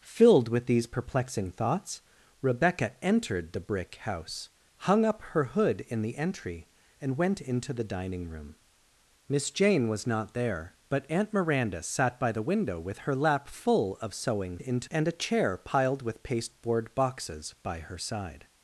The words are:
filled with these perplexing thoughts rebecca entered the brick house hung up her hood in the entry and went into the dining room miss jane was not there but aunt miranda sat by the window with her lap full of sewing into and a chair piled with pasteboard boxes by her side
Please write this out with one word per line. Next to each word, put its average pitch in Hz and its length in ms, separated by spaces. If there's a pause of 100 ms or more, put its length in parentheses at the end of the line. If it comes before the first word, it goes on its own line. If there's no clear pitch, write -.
filled 175 480
with 120 160
these 117 220
perplexing 113 640
thoughts 127 500 (400)
rebecca 131 520 (100)
entered 120 500
the 101 60
brick 92 420
house - 480 (300)
hung 214 260
up 220 160 (100)
her 160 120
hood 127 460
in 113 120
the 110 160
entry 127 500 (320)
and 131 180
went 185 220
into 123 320
the 120 120
dining 92 440
room 78 280 (720)
miss 139 220
jane 190 360
was 107 200
not 110 260
there 98 400 (160)
but 139 200
aunt 202 240
miranda 131 500
sat - 360
by 123 120
the 110 100
window 123 380
with 90 200
her 143 160
lap 143 320
full 139 540
of 107 120
sewing 95 460
into 123 320
and 160 180
a 170 40
chair 147 440
piled 135 460
with 113 200
pasteboard 117 720
boxes 127 680
by 85 160
her 85 200
side 90 480 (160)